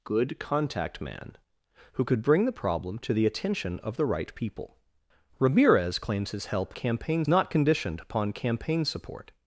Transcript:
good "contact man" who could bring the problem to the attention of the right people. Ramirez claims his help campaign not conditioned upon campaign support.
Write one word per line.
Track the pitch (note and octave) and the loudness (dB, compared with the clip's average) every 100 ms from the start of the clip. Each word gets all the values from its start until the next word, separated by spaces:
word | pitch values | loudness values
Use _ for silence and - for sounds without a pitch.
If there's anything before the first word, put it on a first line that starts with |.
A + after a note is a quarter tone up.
good | - G#2+ C3 D#3 | 0 0 0 -4
"contact | - D3 D3 F#2+ D#2 - | -4 -2 -2 -2 -6 -6
man" | C#2 G1+ - - _ _ _ _ - | -10 -8 -14 -18 _ _ _ _ -10
who | - | -4
could | B2+ B2 | 0 2
bring | B2 D#3+ | 4 4
the | B3 | 4
problem | - G2 E2+ F2+ G#2+ | -2 -2 -2 -4 -8
to | - | -2
the | A2 | 2
attention | A2 - F#3+ G#3 F2+ F2+ | 2 2 -4 -2 -4 -4
of | - B2 | -6 -2
the | |
right | C3+ E2 - | -2 -2 -4
people. | - A2+ - - _ _ _ _ _ _ _ | -6 -6 -6 -14 _ _ _ _ _ _ _
Ramirez | C3 E3+ C#4 A#2 F2+ - | 4 6 6 6 4 -4
claims | - G2+ G2+ | -2 -2 -2
his | G2+ - | -6 -4
help | G2 F#2+ | -2 -4
campaign | - B2 A#2+ - E3 D3+ | -4 -2 -2 -2 0 4
not | F3+ - | 2 2
conditioned | D#3+ C#3+ D#3 F#2+ D#2+ | 2 2 2 -2 -6
upon | - A2+ G#2 | -4 -2 -2
campaign | - B2 A#2 - E3 | -2 -2 -2 -2 -2
support. | D#3 - - - - _ | -2 -4 -10 -14 -16 _